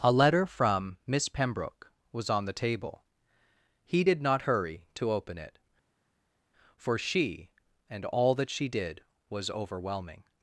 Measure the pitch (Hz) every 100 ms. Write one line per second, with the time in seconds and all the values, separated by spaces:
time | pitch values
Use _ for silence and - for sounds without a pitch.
0 | 127 123 143 170 190 - 117 95 95 92
1 | - 139 - - 127 98 78 _ - _
2 | _ 117 110 107 101 - 120 113 76 -
3 | _ _ _ _ _ _ _ _ _ 170
4 | 180 165 143 135 - 113 85 82 _ -
5 | 117 107 - 87 76 _ _ _ _ _
6 | _ _ _ _ _ _ _ _ - 113
7 | - 185 135 78 - _ _ _ _ 104
8 | 98 123 123 131 139 - 139 110 87 78
9 | _ _ _ 104 98 110 101 92 90 98
10 | 87 87 _ _